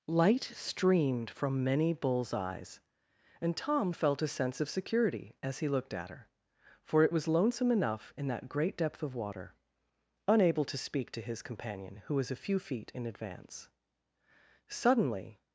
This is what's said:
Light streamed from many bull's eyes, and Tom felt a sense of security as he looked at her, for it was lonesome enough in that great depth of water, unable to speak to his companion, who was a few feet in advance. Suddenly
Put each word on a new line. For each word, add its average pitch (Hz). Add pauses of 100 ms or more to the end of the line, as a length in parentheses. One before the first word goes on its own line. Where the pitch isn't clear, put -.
Light 170 (120)
streamed 143
from 135
many 151
bull's 127
eyes, 92 (580)
and 170
Tom 262
felt 147
a 151
sense 127
of 151
security 190
as 135
he 151
looked 135
at 90
her, 110 (540)
for 156
it 160
was 165
lonesome 214
enough 139
in 139
that 123
great 151
depth 156
of 135
water, 101 (760)
unable 170
to -
speak -
to 113
his 110
companion, 104
who 151
was 135
a 127
few 196
feet 120
in 120
advance. - (1000)
Suddenly 127 (160)